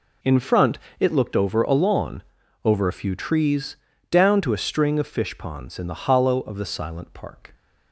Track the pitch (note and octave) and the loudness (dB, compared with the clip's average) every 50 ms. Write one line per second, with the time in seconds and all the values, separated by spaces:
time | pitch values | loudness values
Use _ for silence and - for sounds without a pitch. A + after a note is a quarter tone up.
0 | _ _ _ _ _ C3 C3 B2+ - - B3 G#3+ D3+ A#2 - - - - - - | _ _ _ _ _ 2 2 2 2 2 4 4 4 4 0 -6 -14 -20 -4 -2
1 | F#3+ E3+ E3 C#3+ A#2 - - G#2+ G2 F#2+ G2+ A2 A2+ - C#3 C#3 E3+ G#3 G3+ B2+ | -2 2 2 0 0 2 2 0 0 2 2 0 2 2 2 2 2 2 0 0
2 | E2 A#1+ A1+ F2+ - _ _ _ _ _ _ _ _ A2+ G#2+ G2 G2 F2+ - - | -2 -4 -6 -12 -14 _ _ _ _ _ _ _ _ 2 2 2 2 -2 -2 -2
3 | - G2+ F#2+ - - - D#3+ D#3+ D#3 D3 C#3+ C#3+ C#3 - - _ _ _ _ _ | -4 -6 -4 -4 -4 -2 0 0 2 0 0 -2 -4 -10 -16 _ _ _ _ _
4 | _ _ - F3+ F#3 G3+ G#3 G3+ - C3+ G#2+ F#2+ - - - D#3 D3+ D3 D3+ D3+ | _ _ 4 4 4 6 4 2 2 0 -2 -2 -4 -4 0 0 2 2 2 0
5 | C#3+ - - B2 G#2+ - - - - E2+ D2+ C#2+ C2 - - - F2+ F2 F2+ - | -2 -2 -2 -4 -4 -4 -6 -10 -10 -10 -10 -10 -12 -12 -8 -8 -6 -6 -8 -6
6 | - - C3 B2+ B2+ C3 B2+ C3 - - G#2 G2 G2+ - - - E2+ D#2+ E2 E2+ | 0 2 2 2 4 2 0 -2 -4 -6 -8 -8 -8 -8 -6 -8 -8 -8 -8 -10
7 | - - - - - F2 - - _ - - _ _ _ _ _ _ _ | -12 -14 -14 -16 -16 -16 -16 -18 _ -20 -20 _ _ _ _ _ _ _